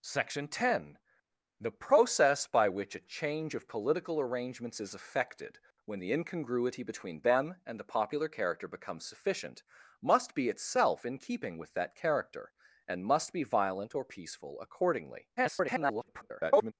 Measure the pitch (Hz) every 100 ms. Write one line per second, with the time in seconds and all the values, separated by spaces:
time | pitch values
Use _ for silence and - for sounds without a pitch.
0 | - 139 - 143 147 - 247 220 73 73
1 | _ _ _ _ _ _ 110 - - 196
2 | 247 - 143 143 - 120 107 95 98 -
3 | _ - 151 156 156 123 - 113 110 160
4 | - 156 127 123 123 117 120 - 98 98
5 | - 135 - - - - _ _ - 101
6 | 90 143 170 175 123 123 123 120 113 -
7 | 92 80 120 123 151 185 - 113 - 110
8 | 107 147 156 - 92 82 87 90 - 82
9 | - - - 95 73 60 _ - - _
10 | 135 240 254 - 123 101 - 254 180 82
11 | 120 131 - 240 - 82 78 - 87 -
12 | 165 143 - - - _ - _ - 90
13 | 98 151 - 180 123 110 98 95 107 143
14 | 127 - 82 - 71 73 - - 180 131
15 | 71 - _ - 254 - 180 233 143 220
16 | - - - - 165 190 220